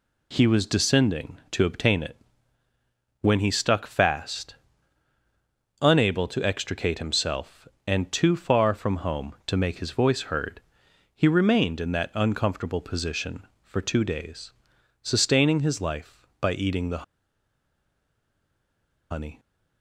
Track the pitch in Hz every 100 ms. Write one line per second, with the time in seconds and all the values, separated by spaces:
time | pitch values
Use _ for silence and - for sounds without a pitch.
0 | _ _ _ - 120 110 95 101 - 135
1 | 123 80 - - _ - 90 - 117 95
2 | 73 - _ _ _ _ _ _ _ _
3 | _ _ 104 104 104 - - 107 - -
4 | 90 76 - - - - _ _ _ _
5 | _ _ _ _ _ _ _ _ 147 160
6 | 104 90 87 - 101 - - 92 90 82
7 | 80 - - 69 - _ - _ - 98
8 | 90 - 170 170 - 120 110 101 107 90
9 | 82 73 69 - - 95 90 85 85 -
10 | 127 127 - 76 - - _ _ _ _
11 | _ _ 156 170 196 233 101 80 85 85
12 | 87 107 107 104 107 92 90 87 - 87
13 | 82 - 90 87 - _ _ 101 - 120
14 | 101 78 80 - - _ _ _ _ _
15 | - 120 - 135 143 156 147 113 87 76
16 | - _ _ _ 98 90 98 90 87 85
17 | - _ _ _ _ _ _ _ _ _
18 | _ _ _ _ _ _ _ _ _ _
19 | _ 82 76 - _ _ _ _